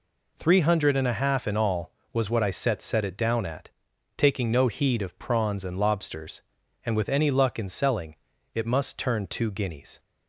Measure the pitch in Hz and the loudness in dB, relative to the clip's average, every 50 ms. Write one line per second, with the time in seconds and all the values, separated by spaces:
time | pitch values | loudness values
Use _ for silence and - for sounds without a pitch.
0 | _ _ _ _ _ _ _ _ - 156 180 196 147 160 170 165 147 147 135 135 | _ _ _ _ _ _ _ _ 2 4 4 6 6 4 2 4 4 2 2 2
1 | 131 123 113 98 135 139 139 127 - 110 101 107 110 101 92 87 85 - _ _ | 0 0 0 0 0 0 0 0 -2 -2 0 2 2 0 0 -2 -4 -8 _ _
2 | _ _ _ 117 110 98 113 117 107 101 95 - - 123 107 - - - - 110 | _ _ _ -2 0 0 0 2 2 2 0 0 0 0 0 0 -2 0 0 0
3 | 104 95 90 - 113 113 120 117 101 85 80 - - - _ _ _ _ _ _ | 0 -2 -4 -2 -2 0 0 0 -2 -4 -8 -10 -14 -20 _ _ _ _ _ _
4 | _ _ _ - - 143 - - 120 113 113 123 131 123 - - 139 135 123 110 | _ _ _ 2 2 2 4 2 -2 2 2 2 2 2 0 0 0 0 0 0
5 | 101 90 - _ - - 123 113 110 107 101 98 95 92 90 92 104 107 107 104 | -2 -6 -8 _ -4 0 0 0 2 0 -2 -2 -4 -4 -2 0 0 0 0 0
6 | - - - 80 80 80 - - _ _ _ _ _ _ _ _ _ 120 110 107 | -4 -8 -8 -10 -10 -10 -12 -14 _ _ _ _ _ _ _ _ _ -2 0 0
7 | 101 - 135 143 156 147 131 131 135 123 - - 101 92 - - 139 139 120 95 | 0 0 0 2 2 2 4 2 2 2 0 -4 -4 -4 -2 0 0 0 0 -2
8 | 82 78 - _ _ _ _ _ _ _ _ 113 110 117 120 139 139 - - - | -4 -8 -12 _ _ _ _ _ _ _ _ -4 -2 0 0 0 0 -2 -4 -4
9 | - 127 117 110 101 - - - 120 107 98 107 101 90 80 71 - - - - | -2 -2 0 -2 -2 -4 -2 -2 -2 -2 -2 -4 -4 -4 -6 -10 -12 -12 -14 -14
10 | _ _ _ _ _ | _ _ _ _ _